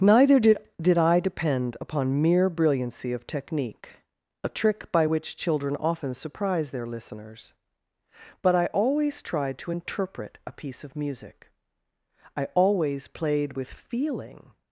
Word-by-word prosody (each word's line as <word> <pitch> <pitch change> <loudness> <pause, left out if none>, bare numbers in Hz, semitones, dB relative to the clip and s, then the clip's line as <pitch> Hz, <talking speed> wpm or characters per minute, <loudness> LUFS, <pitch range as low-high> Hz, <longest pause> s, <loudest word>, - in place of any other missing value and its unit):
Neither 260 +7 +8
did 220 -2 +7 0.2
did 175 +1 +4
I 170 +1 +6
depend 145 -10 -1
upon 140 -1 -1
mere 180 +3 +5
brilliancy 130 -8 0
of 125 - -7
technique, 140 -5 -6 0.4
a - - -2
trick 215 -1 -1
by 165 -2 +4
which 160 0 -1
children 145 -4 -1
often 155 -5 -2
surprise 160 +2 -3
their 125 -3 -6
listeners; 110 -1 -11 0.9
but 180 -1 +5
I 175 0 +3
always 290 +7 +1
tried 140 -5 -3
to 170 - -6
interpret 180 +3 -5
a - - -9
piece 140 -1 -10
of 140 - -14
music; 145 -4 -8 0.9
I 140 - -1
always 175 -7 +2
played 150 -3 -2
with 130 -1 -6
feeling. 270 +6 -6
155 Hz, 140 wpm, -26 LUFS, 135-185 Hz, 0.9 s, Neither